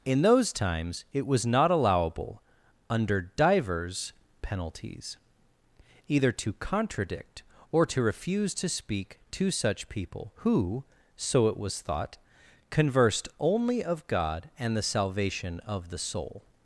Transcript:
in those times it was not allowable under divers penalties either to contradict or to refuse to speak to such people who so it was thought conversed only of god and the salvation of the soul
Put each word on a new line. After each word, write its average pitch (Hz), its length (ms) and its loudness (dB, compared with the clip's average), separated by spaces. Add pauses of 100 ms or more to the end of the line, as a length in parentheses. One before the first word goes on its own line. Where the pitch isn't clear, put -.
in 135 200 2
those 233 280 6
times 85 600 -4
it 135 140 -2
was 127 180 2
not 127 240 4
allowable 107 720 2 (480)
under 101 460 0
divers 98 760 0 (280)
penalties - 760 -8 (920)
either 135 240 4
to - 220 -4
contradict - 880 -4 (280)
or 160 140 6
to - 160 -2
refuse 180 540 0
to - 120 -4
speak - 520 -6 (120)
to 190 200 0
such - 380 -2
people - 480 -8
who 135 460 0 (320)
so 120 320 2
it 110 100 0
was 101 220 -6
thought - 380 -6 (520)
conversed 131 600 4 (100)
only 233 440 0
of 165 240 -4
god 82 500 -2
and 117 180 -2
the 110 60 2
salvation 98 840 -2
of 95 240 -6
the 87 80 -8
soul - 460 -8 (220)